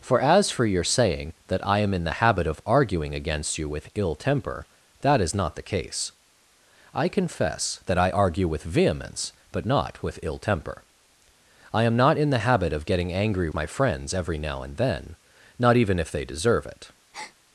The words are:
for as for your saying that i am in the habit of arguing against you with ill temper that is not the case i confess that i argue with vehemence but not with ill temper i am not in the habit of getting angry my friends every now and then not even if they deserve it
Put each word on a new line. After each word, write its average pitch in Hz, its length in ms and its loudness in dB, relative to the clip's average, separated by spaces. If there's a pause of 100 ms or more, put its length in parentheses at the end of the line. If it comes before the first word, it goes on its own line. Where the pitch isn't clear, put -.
for 127 180 2
as 175 300 6
for - 160 0
your 92 180 2
saying 80 500 0 (140)
that - 180 -2
i 101 140 2
am 101 140 2
in 90 100 0
the 78 160 -2
habit 95 280 4
of 78 180 -4
arguing 95 480 0
against 76 460 -4
you 76 100 -4
with 73 260 -8
ill 92 200 0
temper 107 500 -4 (360)
that 135 200 4
is 85 140 0
not 95 200 -2
the - 60 -10
case - 500 -6 (800)
i 139 140 -2
confess - 760 -2
that 90 140 0
i 90 100 4
argue 92 380 2
with 78 160 -4
vehemence 87 680 -2 (200)
but - 140 -4
not 110 380 -2
with 82 200 -6
ill 73 160 -6
temper - 440 -4 (880)
i 107 120 2
am 117 120 2
not 139 220 4
in 151 140 2
the 131 80 2
habit 98 340 2
of 76 140 -6
getting 87 260 0
angry 92 400 0
my 76 120 -2
friends 80 480 -2
every 87 240 -2
now 73 240 -6
and 69 160 -10
then 110 380 -2 (420)
not 120 180 6
even 98 240 4
if 80 100 -2
they 71 140 -4
deserve 78 420 0
it - 240 -16 (640)